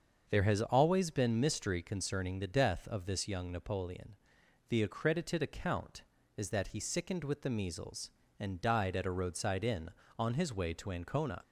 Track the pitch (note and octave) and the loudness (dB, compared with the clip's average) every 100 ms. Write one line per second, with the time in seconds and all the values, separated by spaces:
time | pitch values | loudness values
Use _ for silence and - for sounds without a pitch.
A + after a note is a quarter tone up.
0 | _ _ _ G#2 G2+ G2+ A2 B2+ D#3+ F#3+ | _ _ _ 4 6 4 4 6 6 4
1 | E3+ C#3+ A#2+ A2+ D3 - G#2 F2 - G2+ | 2 2 4 4 2 0 0 -2 -2 -4
2 | - F#2+ F#2 F#2+ G2 C3+ B2+ E2+ - G#2+ | -2 -2 -2 -2 0 2 2 0 -4 -6
3 | F2 F#2 - F#2+ F2 F2 - G2+ F2+ F2+ | -2 -2 -2 -4 -4 -6 -4 -4 -4 -8
4 | - G#2 _ _ _ _ _ A#2 G#2 - | -14 -18 _ _ _ _ _ 2 2 2
5 | D#3 E3 D#3+ C3 C#3 - F3+ G#2 - - | 0 0 -2 -2 -2 -4 -2 -2 -4 -18
6 | - _ _ - G2+ G#2 F#2+ A2 - F3+ | -20 _ _ -8 -2 -2 -2 -4 -4 -4
7 | - F3+ C#3+ D3 C#3 A2 F#2+ E2 - - | -2 -4 -2 -2 -2 0 -2 -4 -10 -10
8 | - _ _ _ G2+ F2+ A#2 A#2 F#2+ F#2 | -12 _ _ _ -6 0 2 4 2 0
9 | F#2 F#2 F2+ - G#2+ F#2+ A2+ F#2+ D#2+ - | 0 0 -2 -2 -2 0 0 -2 -4 -14
10 | - - A2+ B2 F3+ G2 E2 E2 G#2 F2 | -18 -2 0 2 0 0 -2 -2 -4 -6
11 | F2 C#3 D3+ F2+ - | -2 -2 -2 -6 -10